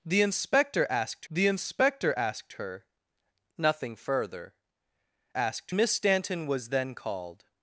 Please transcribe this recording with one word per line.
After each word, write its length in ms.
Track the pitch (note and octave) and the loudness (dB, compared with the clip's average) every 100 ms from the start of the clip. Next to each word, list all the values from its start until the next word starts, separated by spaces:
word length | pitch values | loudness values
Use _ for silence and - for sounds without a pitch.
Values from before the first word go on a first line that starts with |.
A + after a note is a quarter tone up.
The 180 | D#3+ G3 | 2 4
Inspector 640 | G#3 G3 - C4+ C#4+ F#3 D3+ | 4 0 2 2 4 0 2
asked 360 | B2 A2+ - - | 0 -2 -8 -6
the 180 | D#3+ G3 | 2 2
Inspector 680 | G3 - - F3+ F3+ E3+ B2 | 2 -6 2 2 2 0 2
asked 380 | A2+ G#2+ - | -2 -4 -14
her 340 | - G2+ F#2 _ _ _ _ _ _ _ - | -10 -8 -8 _ _ _ _ _ _ _ 0
nothing 380 | D#3 D#3 B2 A2 | 0 0 -6 -8
further, 580 | - C3+ G#2 F2+ F2+ _ _ _ _ _ _ _ _ | -2 -2 -2 -6 -14 _ _ _ _ _ _ _ _
asked 360 | - A2+ - - | -2 -2 -4 -4
Miss 160 | F#3 A3+ | 0 0
Stanton 560 | - G3+ F#3+ - F3 D3+ | 2 2 2 0 -4 -2
was 220 | C3+ A#2 | -2 0
then 260 | C3 C3 | -2 -2
called. 500 | B2 A2+ F#2+ F2 F2 _ _ | -6 -6 -6 -8 -14 _ _